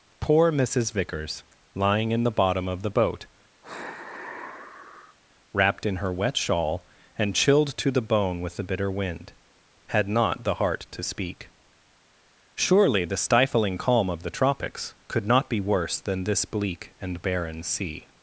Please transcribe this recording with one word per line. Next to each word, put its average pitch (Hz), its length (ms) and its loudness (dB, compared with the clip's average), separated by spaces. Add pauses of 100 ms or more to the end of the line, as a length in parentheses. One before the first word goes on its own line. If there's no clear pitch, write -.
(180)
Poor 160 320 4
Missus 131 400 0
Vickers, 80 520 -4 (320)
lying 104 360 2
in 117 120 0
the 120 80 2
bottom 92 360 2
of 92 160 -4
the 104 80 -2
boat, 92 340 0 (2250)
wrapped 98 340 2
in 98 120 0
her 92 140 -2
wet 98 240 0
shawl, 82 500 0 (320)
and 104 180 0
chilled 143 420 4
to 139 140 0
the 127 100 0
bone 101 380 0
with 87 160 -6
the 98 80 -6
bitter 95 260 -2
wind, 95 440 -6 (540)
had 104 200 2
not 107 360 2
the 98 120 0
heart 92 340 -2
to - 140 -10
speak. - 460 -8 (1040)
Surely 156 480 4
the 85 120 -2
stifling 113 600 2
calm 110 320 2
of 85 120 -4
the 87 80 -4
tropics - 640 -2 (140)
could 101 180 -2
not 123 240 2
be 110 100 0
worse 95 400 0
than 95 240 -2
this 101 220 0
bleak 101 540 -6
and 92 220 -6
barren 85 400 -4
sea. - 460 -8 (140)